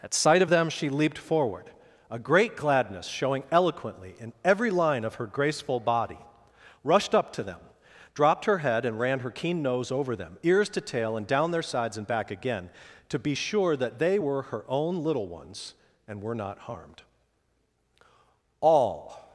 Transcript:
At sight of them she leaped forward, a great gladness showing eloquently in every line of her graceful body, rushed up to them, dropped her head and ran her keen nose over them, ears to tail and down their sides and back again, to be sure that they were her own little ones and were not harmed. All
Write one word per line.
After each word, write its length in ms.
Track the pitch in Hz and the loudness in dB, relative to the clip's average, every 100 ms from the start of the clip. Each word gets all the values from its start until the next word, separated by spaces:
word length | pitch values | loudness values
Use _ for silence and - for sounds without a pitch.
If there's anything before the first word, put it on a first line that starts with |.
At 100 | - | -4
sight 280 | - 156 175 | 2 6 6
of 100 | 180 | 6
them 200 | 170 165 | 4 2
she 200 | - 147 | -2 -2
leaped 280 | 139 151 151 | 2 0 0
forward, 520 | - 160 127 90 - - - _ _ | -2 0 0 -4 -14 -20 -20 _ _
a 100 | 117 | -10
great 360 | 117 170 226 - | 2 4 4 0
gladness 500 | 151 135 107 92 - | 2 2 2 -6 -10
showing 380 | - 131 135 - | -4 -2 -2 2
eloquently 640 | 170 180 156 113 92 92 104 | 2 2 0 -12 -12 -18 -16
in 120 | 113 - | -16 -2
every 260 | 175 196 240 | 2 2 2
line 340 | 180 160 131 | 2 2 0
of 120 | 110 - | -4 -6
her 100 | 117 | -8
graceful 540 | - 143 151 - 127 | -2 -2 -2 -4 -2
body, 400 | 113 117 104 80 - _ _ _ - _ | 0 0 -2 -8 -20 _ _ _ -20 _
rushed 300 | 131 185 - | 4 4 6
up 180 | 214 - | 2 2
to 100 | - | -8
them, 160 | 98 90 - _ _ - - | -10 -12 -20 _ _ -20 -16
dropped 320 | - 151 190 - | 4 4 4 2
her 140 | 190 | 2
head 260 | 147 113 123 | 2 2 0
and 140 | 110 | 0
ran 200 | 123 135 | 0 0
her 100 | 123 | -4
keen 320 | - 165 175 | -6 -4 0
nose 300 | 139 123 123 | 0 -2 -2
over 240 | 131 131 110 | -2 -2 -4
them, 220 | 85 92 | -8 -2
ears 280 | 165 185 208 | 2 4 2
to 120 | 180 | -4
tail 360 | - 131 113 110 | -4 -2 -2 -4
and 100 | 101 | 0
down 240 | 139 165 | 2 2
their 100 | 170 | -2
sides 360 | 156 127 113 107 | -2 -2 -2 -6
and 100 | 104 | -4
back 240 | 117 101 | -4 -4
again, 380 | 95 127 107 87 - - - _ | -6 -4 -4 -8 -18 -20 -20 _
to 100 | 143 | -4
be 140 | 147 | -2
sure 440 | 139 - 208 185 143 | -4 -2 0 0 0
that 220 | 120 117 | -2 0
they 200 | 165 202 | 0 2
were 280 | 147 139 | 0 -4
her 220 | 127 110 - | -4 -10 -4
own 340 | 135 160 185 | -2 -2 -2
little 260 | 151 139 95 | -2 -2 -4
ones 480 | 85 - 98 - - _ _ - | -10 -14 -16 -16 -20 _ _ -14
and 140 | 104 | -10
were 140 | 107 117 | -6 -6
not 240 | 101 98 | -6 -8
harmed. 440 | - 104 - - _ _ _ _ _ _ _ _ _ _ _ _ _ _ _ _ | -12 -14 -16 -20 _ _ _ _ _ _ _ _ _ _ _ _ _ _ _ _
All 640 | 151 156 113 82 - - - | 4 6 4 -2 -12 -18 -20